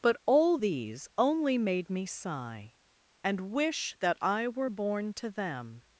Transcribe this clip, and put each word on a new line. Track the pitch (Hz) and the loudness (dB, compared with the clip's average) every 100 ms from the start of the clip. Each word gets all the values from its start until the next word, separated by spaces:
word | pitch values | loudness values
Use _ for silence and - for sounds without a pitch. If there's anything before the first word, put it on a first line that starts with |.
But | 240 226 | 4 2
all | - 285 339 330 | 4 6 6 4
these | 208 143 110 117 - - | 2 0 -4 -8 -8 2
only | 262 320 294 254 | 2 4 2 2
made | 208 185 175 | 2 0 -2
me | 185 185 | -4 -4
sigh, | - 185 147 120 110 110 _ _ _ _ _ | -8 -6 -6 -6 -10 -14 _ _ _ _ _
and | 196 202 190 | -2 -2 -2
wish | 240 311 311 - - | 0 0 0 -8 -2
that | 180 170 | 0 2
I | 185 208 240 | 0 0 -2
were | 240 262 | -2 -4
born | 202 208 208 214 | -2 -2 -2 -4
to | 208 226 | -6 -8
them. | 202 185 131 117 117 _ | -4 -4 -4 -8 -12 _